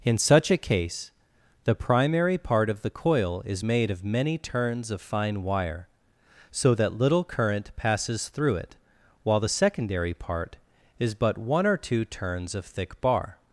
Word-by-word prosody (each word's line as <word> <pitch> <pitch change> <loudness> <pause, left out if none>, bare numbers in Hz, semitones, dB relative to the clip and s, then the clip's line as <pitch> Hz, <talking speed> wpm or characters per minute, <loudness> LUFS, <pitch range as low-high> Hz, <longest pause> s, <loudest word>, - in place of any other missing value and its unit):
In 120 -2 +3
such 150 +8 +7
a 190 - +6
case 85 - -2 0.5
the - - +3
primary 165 +9 +3
part 110 -5 +2
of 105 -1 -8
the - - -3
coil 100 - 0
is 100 -2 -5
made 115 -1 +1
of 95 0 -6
many 130 +10 0
turns 120 -4 -3
of 95 - -6
fine 105 -2 -3
wire, 90 -2 -3 0.6
so 130 - +4
that 110 -3 +1
little 140 +11 +3
current 105 -8 -2
passes 110 0 -1
through 145 -1 0
it, - - -9 0.5
while 105 -1 +3
the 110 - 0
secondary 100 - +1
part 85 -1 -7 0.4
is 115 -3 0
but 110 0 +1
one 155 - +1
or 205 -2 +4
two 115 -8 -2
turns 90 -3 -6
of 100 -3 -6
thick - - -9
bar. - - 0
110 Hz, 170 wpm, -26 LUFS, 100-135 Hz, 0.6 s, such